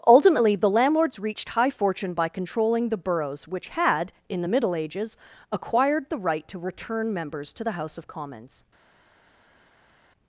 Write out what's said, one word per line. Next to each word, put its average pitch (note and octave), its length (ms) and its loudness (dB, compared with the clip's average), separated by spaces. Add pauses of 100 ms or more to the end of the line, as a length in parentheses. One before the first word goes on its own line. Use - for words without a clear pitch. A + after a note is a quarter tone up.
Ultimately A#3+ 480 8
the G3 140 2
landlords C4+ 500 2
reached G#3+ 300 -6
high A#3+ 200 0
fortune F#3+ 440 -2
by E3 140 0
controlling A3+ 640 -2
the G#3+ 80 -2
boroughs D#3+ 500 -4
which F3 220 -8
had, F#3+ 420 0 (180)
in F#3 120 -4
the F3 60 -2
Middle G#3+ 300 0
Ages, F3 420 -6 (340)
acquired C#4 580 0
the D#4 80 -4
right E3 300 -4
to F#3+ 120 -12
return A3 540 -6
members D3+ 400 -8
to - 100 -12
the G#3+ 80 -2
House E3 260 -8
of D#3+ 100 -14
Commons. C#3 580 -12 (1600)